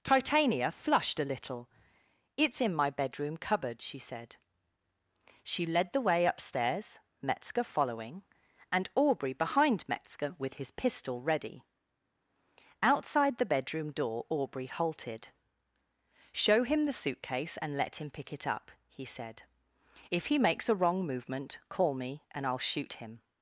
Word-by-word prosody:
Titania 270 -1 +4
flushed 300 - +2
a 150 - +1
little. 130 -2 -6 0.7
"It's 305 0 +3
in 230 -7 +2
my 145 -3 +3
bedroom 145 +2 -3
cupboard," 135 - -2
she 135 - -5
said. 115 -2 -10 1.1
She 175 - +2
led 170 +2 +1
the 275 - +2
way 175 -6 +4
upstairs, - - -1 0.2
Metzger 240 - 0
following, 135 - -3 0.5
and 185 +1 +1
Aubrey 260 - +3
behind 215 - +3
Metzger 145 +3 -3
with 135 0 -5
his 135 -3 -9
pistol 130 - -2
ready. 155 +2 -2 1.2
Outside 280 -4 +4
the 250 - 0
bedroom 150 +3 -1
door 115 -4 -3
Aubrey 135 -4 -3
halted. 130 -8 -4 1.0
"Show 215 +3 +6
him 300 +4 +2
the 280 -4 0
suitcase 135 +2 -3
and 145 -2 -5
let - - -1
him 150 -1 -7
pick - - -12
it - - -7
up," - - -3 0.2
he 130 - -12
said. 115 -3 -8 0.7
"If 175 0 0
he 295 - +4
makes 235 -3 +3
a 225 - +6
wrong 180 -1 +2
movement, 130 +1 -5
call 170 -7 +2
me, 130 +3 -7
and 140 -2 -6
I'll 125 0 -1
shoot 145 +2 +1
him." 115 0 -14
150 Hz, 145 wpm, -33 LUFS, 130-210 Hz, 1.2 s, Show